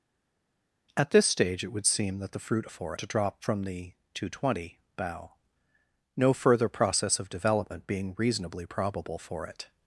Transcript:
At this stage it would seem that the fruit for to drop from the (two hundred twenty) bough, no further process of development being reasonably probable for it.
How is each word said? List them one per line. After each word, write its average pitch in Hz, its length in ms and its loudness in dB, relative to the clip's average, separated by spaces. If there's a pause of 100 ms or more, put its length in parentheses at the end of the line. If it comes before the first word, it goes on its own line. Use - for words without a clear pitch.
(960)
At - 160 2
this 208 140 8
stage 92 380 0
it 92 80 -8
would 104 140 -4
seem 98 320 0
that 98 140 -6
the - 80 -6
fruit - 320 -2
for 80 300 -8
to - 80 -10
drop 101 360 -2
from 101 220 -2
the 90 280 -8 (240)
(two - 100 -6
hundred 92 80 -8
twenty) 90 460 -4 (180)
bough, 85 380 -8 (840)
no 131 160 6
further 120 360 4
process - 500 2
of 95 100 -8
development 104 560 0
being 95 320 -4
reasonably 98 480 -2
probable 90 540 -4
for 82 260 -8
it. - 240 -16 (180)